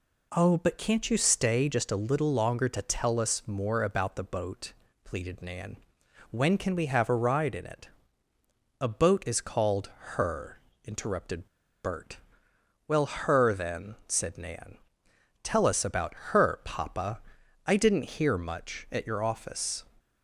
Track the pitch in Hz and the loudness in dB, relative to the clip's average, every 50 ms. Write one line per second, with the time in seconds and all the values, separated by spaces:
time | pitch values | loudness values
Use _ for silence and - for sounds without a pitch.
0 | _ _ _ _ _ _ - 170 175 175 175 165 - 175 - - - - 220 220 | _ _ _ _ _ _ 2 4 6 6 6 4 2 -2 -2 0 0 0 0 0
1 | - - 226 208 - - - - - 113 113 120 139 151 - 117 - - 107 98 | 2 0 0 2 4 2 4 4 4 2 4 2 2 2 0 -2 -2 0 -2 -2
2 | 107 117 139 143 151 151 139 120 110 117 120 117 131 123 - - - - - - | 0 0 0 2 2 2 2 2 2 2 2 0 -2 -2 -2 -4 -4 -4 -4 0
3 | - 120 117 117 113 110 - - - - 101 98 98 104 113 113 110 104 - 98 | 0 0 2 2 0 0 -2 -4 -4 -6 -4 -2 -2 0 0 0 0 0 0 -2
4 | 92 98 - - 95 - - 92 90 90 - _ - - - _ _ _ _ _ | -2 -2 -4 -8 -8 -6 -4 -4 -4 -6 -8 _ -14 -16 -16 _ _ _ _ _
5 | _ - - 92 87 92 90 - 87 87 90 92 92 104 85 - _ _ _ _ | _ -8 -8 -6 -6 -6 -10 -10 -10 -10 -10 -10 -10 -12 -14 -16 _ _ _ _
6 | _ _ _ - - - - 113 135 165 196 196 - 196 185 175 160 139 131 123 | _ _ _ -20 -16 -10 -2 0 2 2 2 2 2 -2 0 0 -2 2 2 2
7 | 113 - 127 117 117 120 135 151 160 139 - 90 90 - - _ - - - _ | 4 4 2 2 2 2 2 2 0 -2 -4 -6 -10 -10 -16 _ -20 -20 -20 _
8 | _ _ _ _ _ _ _ _ _ _ _ _ _ _ _ _ 131 120 107 _ | _ _ _ _ _ _ _ _ _ _ _ _ _ _ _ _ -4 -4 2 _
9 | 160 175 196 185 - 123 113 - - - - 120 107 107 101 101 98 - - - | 6 6 6 4 0 -4 -4 -4 -4 -2 0 2 2 2 2 0 -4 -8 -18 -18
10 | - - - - 101 87 80 73 - - - - _ _ _ _ _ 117 107 - | -16 -8 -2 -2 -2 -2 -2 -6 -10 -14 -18 -20 _ _ _ _ _ -10 -10 -8
11 | - 113 95 85 - - 92 82 - _ _ _ _ _ _ _ - 98 87 78 | -4 -4 -6 -6 -4 -8 -8 -8 -8 _ _ _ _ _ _ _ -6 -6 -6 -6
12 | - _ - - - _ _ _ _ _ _ _ _ _ _ _ _ - 151 151 | -10 _ -20 -20 -20 _ _ _ _ _ _ _ _ _ _ _ _ 0 0 2
13 | 143 - - - - - 147 131 123 117 101 92 87 85 85 85 95 101 113 - | 2 0 -4 -4 2 4 4 6 6 4 2 0 -2 -4 -4 -6 -8 -12 -14 -16
14 | - - - - - 85 90 - 87 87 82 - - - - - _ _ _ _ | -8 -4 -4 -2 -2 -4 -8 -8 -12 -10 -12 -12 -14 -18 -20 -20 _ _ _ _
15 | _ _ _ _ _ _ _ _ _ - - 220 196 120 95 - - 98 - 90 | _ _ _ _ _ _ _ _ _ 0 2 4 4 4 4 2 -2 -2 -2 -2
16 | 82 85 - - - - - 202 165 87 80 - - - - - 78 - - 92 | -4 -4 -6 -12 -12 2 4 4 4 4 2 -6 -10 -10 -6 -6 -6 -6 -4 -4
17 | 92 101 117 - - - - - _ _ _ _ _ - 196 208 220 220 202 156 | -4 -4 -6 -8 -12 -20 -20 -20 _ _ _ _ _ 0 2 4 6 4 4 4
18 | 117 - - - 156 143 113 90 85 82 82 85 - - - - - - - 120 | 0 -4 -4 0 0 2 2 0 -2 -6 -8 -8 -8 -12 -12 -12 -12 -6 -6 -6
19 | - 113 110 101 110 113 110 - - - - - - - - - - - _ _ | -4 -2 -2 0 0 -2 -2 -4 -8 -12 -8 -6 -4 -4 -6 -8 -10 -16 _ _
20 | _ _ _ _ | _ _ _ _